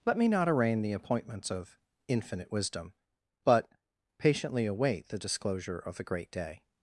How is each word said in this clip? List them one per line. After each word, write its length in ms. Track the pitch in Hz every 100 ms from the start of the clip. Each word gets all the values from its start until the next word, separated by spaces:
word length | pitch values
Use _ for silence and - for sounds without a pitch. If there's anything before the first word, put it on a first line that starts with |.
Let 120 | - 233
me 100 | 233
not 220 | 202 170
arraign 320 | 143 117 110
the 120 | 107
appointments 580 | 101 - 120 120 107 -
of 260 | 92 87 _ _ _ -
Infinite 460 | 120 - 90 -
wisdom, 420 | 107 95 87 85 _ _ _ _ _
but 240 | - 117 - _ _ _ _ _
patiently 480 | 151 143 - 127
await 440 | 107 101 135 92 -
the 100 | 101
disclosure 600 | 101 - 104 95 90 87
of 180 | - 90
the 60 |
great 280 | 92 90 -
day. 320 | 90 80 87 _ _